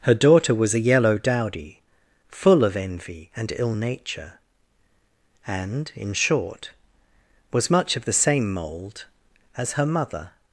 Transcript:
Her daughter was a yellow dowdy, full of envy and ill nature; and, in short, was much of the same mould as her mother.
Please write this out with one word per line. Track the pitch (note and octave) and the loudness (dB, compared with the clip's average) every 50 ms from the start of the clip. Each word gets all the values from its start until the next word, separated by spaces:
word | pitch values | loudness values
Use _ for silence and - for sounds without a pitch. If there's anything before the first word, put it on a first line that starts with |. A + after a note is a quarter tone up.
| - | 4
Her | C3 A#2+ | 2 2
daughter | A2 - C#3+ E3 E3 - - A#2+ | 6 6 6 6 6 6 2 2
was | A2 A2 G#2 A2 | 2 2 0 0
a | A#2 | 0
yellow | A2+ A#2+ B2+ C3 A#2 A2 G#2+ G#2 | 2 4 4 6 4 4 2 2
dowdy, | - C3 B2 A#2+ A2+ G#2 - E2+ D2 D#2+ - _ _ _ _ _ _ _ _ _ _ _ | 0 0 0 0 -2 -4 -6 -8 -12 -14 -18 _ _ _ _ _ _ _ _ _ _ _
full | - - - F#3+ F#3+ D#3 A#2 | -20 2 6 6 6 6 6
of | G2+ F#2 | 2 0
envy | G2+ F#2+ F#2+ F2+ F2 - - E2+ D#2+ D#2+ _ _ | -2 -6 -6 -8 -10 -12 -14 -16 -16 -18 _ _
and | A#2 A#2 G#2+ - | -8 -6 -6 -2
ill | - B2 A#2 A2 | -2 -2 -2 0
nature; | G#2+ A2+ A#2+ B2+ - _ - - - D#2 - - _ _ _ _ _ _ _ _ _ _ _ _ _ _ _ _ _ _ _ _ _ _ | -2 -4 -4 -6 -8 _ -12 -10 -10 -12 -16 -20 _ _ _ _ _ _ _ _ _ _ _ _ _ _ _ _ _ _ _ _ _ _
and, | - G2 F#2 F#2+ F#2+ A2 C#3 D#3 - - | -6 -6 -4 -4 -4 -6 -6 -6 -8 -10
in | - G#2 G2+ G2 | -8 -8 -6 -4
short, | - - - D#3+ B2+ F2+ F2 - - - - - _ _ _ _ _ _ _ _ _ _ _ _ _ _ _ | -4 0 0 0 -2 -2 -6 -10 -14 -18 -20 -20 _ _ _ _ _ _ _ _ _ _ _ _ _ _ _
was | - B2 A#2 - | -2 -2 0 2
much | F3 F3+ D#3+ - - | 2 0 2 -2 -6
of | C3+ - | -6 -4
the | A#2 G#2+ | -4 -2
same | - - D3+ D3 C#3+ A2+ G2+ G2 | 0 2 2 2 2 0 -2 -4
mould | F2+ E2 D2+ D#2 E2+ F#2+ G2+ - - - - _ _ _ _ _ _ _ _ _ | -4 -6 -8 -10 -10 -12 -14 -16 -18 -20 -20 _ _ _ _ _ _ _ _ _
as | - B2 - - | -8 -8 -6 -2
her | D3 C#3+ | -2 -2
mother. | D3+ E3 E3+ C#3+ - - D#2+ E2 - _ _ _ _ | 0 0 -2 -4 -4 -8 -12 -12 -14 _ _ _ _